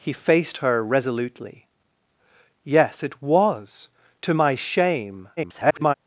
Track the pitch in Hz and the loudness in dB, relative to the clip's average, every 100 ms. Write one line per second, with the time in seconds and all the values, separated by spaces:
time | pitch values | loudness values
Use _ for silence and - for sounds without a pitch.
0 | - 135 - 165 - - 135 117 110 135 | -8 -4 2 2 2 -2 0 0 2 0
1 | 127 117 123 - 113 - _ _ _ _ | 0 -4 -6 -10 -18 -18 _ _ _ _
2 | _ _ _ _ _ _ 147 151 135 - | _ _ _ _ _ _ 0 4 4 0
3 | 143 - 139 170 208 120 104 - - _ | -10 -8 0 2 2 -2 -12 -18 -20 _
4 | _ _ - 160 147 131 - - 180 156 | _ _ -2 2 2 2 -2 0 0 0
5 | 101 98 92 - 113 - - - 156 139 | -6 -14 -14 -10 -10 0 0 2 0 0